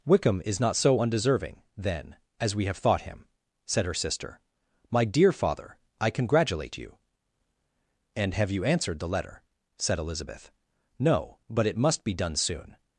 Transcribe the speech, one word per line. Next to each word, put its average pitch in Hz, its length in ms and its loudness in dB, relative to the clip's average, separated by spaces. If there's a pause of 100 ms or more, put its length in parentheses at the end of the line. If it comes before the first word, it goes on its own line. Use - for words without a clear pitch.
"Wickham 131 420 4
is 104 140 -2
not 113 160 2
so 131 240 4
undeserving, 113 640 0 (160)
then, 92 380 -4 (240)
as 104 160 -2
we 104 100 0
have 98 120 -2
thought 101 240 4
him," - 260 -14 (400)
said 101 180 0
her 87 80 -4
sister. - 460 -6 (500)
"My 120 160 2
dear 147 260 6
father, - 460 -4 (220)
I 113 100 2
congratulate 113 680 0
you." 57 220 -14 (1200)
"And 98 180 -2
have 104 160 0
you 95 160 -2
answered 127 320 0
the 85 120 -6
letter?" 87 340 -6 (340)
said 90 220 -2
Elizabeth. 80 520 -8 (480)
"No; 131 400 0 (120)
but 110 160 0
it 98 100 -2
must 143 260 0
be 101 120 -2
done 82 220 -4
soon." - 400 -6 (240)